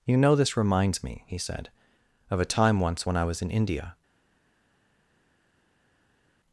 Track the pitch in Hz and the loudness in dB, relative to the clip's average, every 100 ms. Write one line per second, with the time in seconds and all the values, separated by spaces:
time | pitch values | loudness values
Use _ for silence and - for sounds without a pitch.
0 | - 127 139 147 135 - 104 92 98 - | 2 4 4 4 2 0 2 2 2 -2
1 | 64 60 _ 90 - - - _ _ _ | -8 -12 _ -10 -8 -10 -12 _ _ _
2 | _ _ _ 95 87 - 110 104 85 87 | _ _ _ -2 -2 2 2 4 0 -2
3 | - 90 85 82 90 107 104 73 87 - | -2 -2 -2 -4 -4 -2 -2 -4 -8 -18
4 | _ _ _ _ _ _ _ _ _ _ | _ _ _ _ _ _ _ _ _ _
5 | _ _ _ _ _ _ _ _ _ _ | _ _ _ _ _ _ _ _ _ _
6 | _ _ _ _ _ | _ _ _ _ _